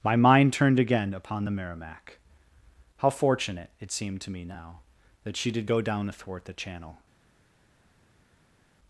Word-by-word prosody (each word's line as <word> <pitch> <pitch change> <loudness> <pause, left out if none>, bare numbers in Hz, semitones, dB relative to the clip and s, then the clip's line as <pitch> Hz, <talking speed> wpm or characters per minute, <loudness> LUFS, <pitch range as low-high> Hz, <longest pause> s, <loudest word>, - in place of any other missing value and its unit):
My 110 +1 +2
mind 130 +3 +8
turned 135 -1 +4
again 115 -5 +1
upon 105 +2 -7
the 105 - -4
Merrimac. 85 -5 -10 0.8
How 135 - +3
fortunate, 130 - -1
it 100 -3 -13
seemed 95 -3 -5
to 100 - -11
me 90 -2 -10
now, 85 -1 -16 0.5
that - - -9
she 120 - -1
did 115 -2 -5
go 115 +1 +1
down 105 -2 -3
athwart 95 -2 -12
the 95 - -14
channel! 85 -4 -12
100 Hz, 150 wpm, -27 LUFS, 90-120 Hz, 0.8 s, mind